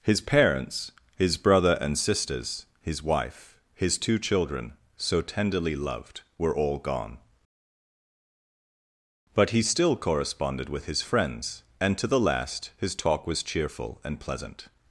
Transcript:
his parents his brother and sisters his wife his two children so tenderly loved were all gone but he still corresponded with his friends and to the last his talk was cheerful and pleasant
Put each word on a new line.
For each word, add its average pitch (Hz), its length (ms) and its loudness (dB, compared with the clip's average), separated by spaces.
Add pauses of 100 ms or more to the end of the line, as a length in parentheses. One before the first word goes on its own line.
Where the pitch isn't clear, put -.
his 104 200 2
parents 92 680 2 (240)
his 90 220 2
brother 90 420 6
and 73 180 0
sisters - 680 -4 (160)
his 76 220 -6
wife 76 560 -4 (160)
his - 220 0
two 113 200 0
children 69 560 -2 (240)
so - 240 0
tenderly 90 540 -2
loved 67 460 -6 (160)
were 80 180 0
all 71 240 0
gone 58 380 -4 (2250)
but 101 160 4
he 113 100 4
still 151 340 2
corresponded 69 760 -2
with 71 160 -6
his 78 160 -4
friends - 640 -2 (160)
and 98 180 2
to 120 100 -2
the 131 120 2
last 67 580 -2
his - 180 -4
talk - 320 2
was 82 160 -2
cheerful 71 600 -4
and 73 160 -6
pleasant - 480 -8 (240)